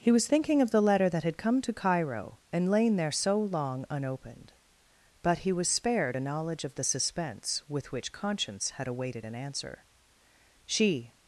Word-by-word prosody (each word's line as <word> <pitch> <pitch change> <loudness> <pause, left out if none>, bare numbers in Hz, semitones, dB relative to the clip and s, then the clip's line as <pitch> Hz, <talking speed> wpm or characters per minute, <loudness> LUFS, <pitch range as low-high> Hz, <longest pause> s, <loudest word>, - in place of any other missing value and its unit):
He 235 - +5
was 235 -1 +6
thinking 295 +1 +4
of 235 - 0
the 220 - +6
letter 195 -3 +5
that 165 -2 -1
had 165 -1 -2
come 240 +4 +2
to 250 - -3
Cairo 165 - -1
and 175 +3 +1
lain 220 +1 +5
there 160 -5 0
so 195 +8 +2
long 145 -11 -3
unopened, 135 -3 -8 0.7
but 175 -1 +2
he 190 0 0
was 180 -1 +1
spared 215 - +2
a 130 - -2
knowledge 155 +3 -4
of 145 -1 -8
the 135 -2 -3
suspense 140 +5 0
with 145 -3 -7
which 125 - -6
Conscience 200 - -3
had 135 - -8
awaited 125 -2 -6
an 110 +1 -10
answer. 140 +3 -8 0.8
She 150 - +1
165 Hz, 180 wpm, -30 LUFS, 135-205 Hz, 0.8 s, was